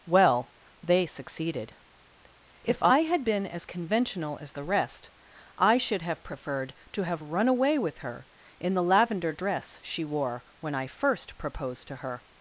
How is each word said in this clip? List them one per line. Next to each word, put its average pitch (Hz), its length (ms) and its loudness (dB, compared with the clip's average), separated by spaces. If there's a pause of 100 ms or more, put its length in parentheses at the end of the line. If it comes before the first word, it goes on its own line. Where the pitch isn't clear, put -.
Well, 160 480 6 (300)
they 180 220 4
succeeded. 139 680 -6 (920)
If - 180 0
I 262 180 6
had 320 240 0
been 208 220 0
as - 200 -8
conventional 170 720 -2
as 147 120 -12
the 143 120 -8
rest, 170 460 -2 (480)
I 220 200 6
should 202 240 0
have 165 220 -4
preferred 139 500 -6 (200)
to 202 100 -2
have 165 200 -2
run 170 280 0
away 262 300 2
with 180 200 -2
her 127 280 -8 (340)
in 185 140 0
the 180 80 2
lavender 185 500 4
dress 175 500 -4
she - 220 -4
wore 139 400 -2 (160)
when 151 140 -4
I 131 120 -4
first - 500 -2
proposed 131 520 -6
to 135 80 -8
her. 123 260 -8 (180)